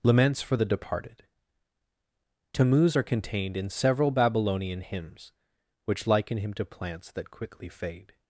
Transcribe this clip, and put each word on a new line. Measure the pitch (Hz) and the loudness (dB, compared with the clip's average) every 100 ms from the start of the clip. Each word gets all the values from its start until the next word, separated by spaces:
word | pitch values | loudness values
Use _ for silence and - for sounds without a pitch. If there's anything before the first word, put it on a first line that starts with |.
Laments | 120 120 135 143 | 6 6 4 0
for | - 123 | -2 0
the | |
departed | 104 101 - 87 - - _ _ _ _ _ _ _ _ _ _ _ _ _ | 0 0 -2 -8 -8 -20 _ _ _ _ _ _ _ _ _ _ _ _ _
Tammuz | - 127 139 170 | 2 4 6 4
are | 147 | 2
contained | 120 117 - 101 95 95 | 0 -2 -2 -6 -4 -4
in | 98 | -6
several | - 131 131 147 | 0 0 2 0
Babylonian | 131 120 113 104 95 95 92 | 2 2 2 0 -2 -4 -6
hymns, | 90 95 82 - - _ _ _ _ _ - | -8 -10 -10 -18 -20 _ _ _ _ _ -4
which | 101 113 | -2 2
liken | 107 - 110 | 2 2 -4
him | 104 | -4
to | 101 98 | -6 -8
plants | - 90 82 - | -8 -10 -10 -12
that | - - | -12 -12
quickly | - - - 87 | -12 -12 -12 -16
fade. | - 87 85 - _ | -10 -10 -10 -20 _